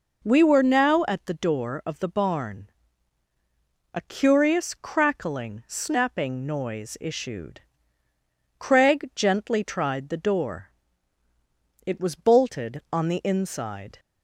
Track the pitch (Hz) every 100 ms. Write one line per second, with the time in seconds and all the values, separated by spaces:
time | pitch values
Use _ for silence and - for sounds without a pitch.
0 | _ _ 208 269 320 285 262 262 285 320
1 | 330 190 - 170 180 143 117 139 - 151
2 | 180 208 196 160 113 101 101 _ _ _
3 | _ _ _ _ _ _ _ _ _ 175
4 | _ - 277 277 294 339 - - - -
5 | 294 - 175 139 117 107 - - - 285
6 | 254 - 135 127 135 151 123 110 113 -
7 | 160 - - 104 71 - _ _ _ _
8 | _ _ _ _ _ _ - 262 269 294
9 | 269 - 208 196 - 220 208 - 143 135
10 | 139 165 208 190 131 92 - _ _ _
11 | _ _ _ _ _ _ _ _ - 185
12 | 180 147 - 240 262 - 113 135 _ 165
13 | 160 175 196 190 190 - 113 101 101 -
14 | _ _